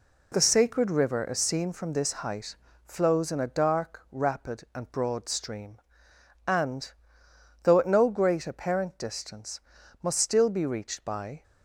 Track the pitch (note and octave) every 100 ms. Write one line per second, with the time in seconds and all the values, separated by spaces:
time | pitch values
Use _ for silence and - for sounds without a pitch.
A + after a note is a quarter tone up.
0 | _ _ _ F#3+ - A3+ A#3 B3+ A3+ D3+
1 | C3+ B2 - - - D#3+ F3 F3 E3+ C#3+
2 | C#3+ - B2 G#2 - - _ _ - -
3 | E3+ D#3+ D#3+ D3+ B2 - D#3 D#3+ E3 -
4 | _ C3 C#3 C3 - A#2 - B2 A#2+ C3+
5 | B2 A#2+ - - - G#2 G#2 A2 _ _
6 | _ _ _ _ - F#3 C#3 C3 - _
7 | _ _ _ _ _ _ - F3 F#3 G3+
8 | A#3+ G3+ F#3+ E3+ D3+ - F3+ F#3 F#3 -
9 | A2+ - - G#2+ A2 - _ - - _
10 | F3 E3+ - A3 A#3 F#3+ D3+ A#2 - -
11 | - G#2 G2+ D3+ _ _